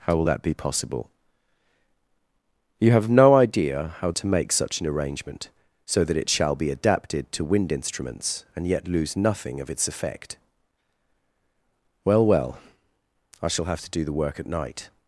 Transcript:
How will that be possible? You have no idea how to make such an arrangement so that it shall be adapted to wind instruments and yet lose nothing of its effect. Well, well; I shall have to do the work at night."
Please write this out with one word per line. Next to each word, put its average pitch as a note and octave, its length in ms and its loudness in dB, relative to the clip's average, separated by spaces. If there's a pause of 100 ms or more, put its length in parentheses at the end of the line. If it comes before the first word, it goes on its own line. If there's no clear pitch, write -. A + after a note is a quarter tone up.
How E2+ 100 2
will E2 100 2
that D#2 180 0
be D#2+ 120 -2
possible? - 560 -6 (1700)
You A2+ 120 6
have A2 180 4
no C3+ 260 8
idea E2 640 2
how F2 120 -2
to - 160 -6
make F2+ 240 0
such - 300 -2
an E2 80 -4
arrangement D2 640 -6 (360)
so - 160 2
that D#2+ 140 0
it - 120 -2
shall D2 280 0
be D2 140 -2
adapted D2 640 0
to D#2+ 120 -4
wind F2+ 260 2
instruments - 760 -8 (120)
and E2+ 100 -4
yet F2 220 -2
lose E2 260 -2
nothing F#2+ 460 -2
of C#2 100 -10
its - 160 -4
effect. - 500 -10 (1700)
Well, G#2+ 220 4
well; C#2 320 2 (800)
I E2+ 60 -4
shall E2+ 200 -2
have E2 160 -4
to - 80 -16
do E2 120 -2
the D2 160 -4
work D2 220 -4
at - 60 -10
night." D2+ 440 -8 (160)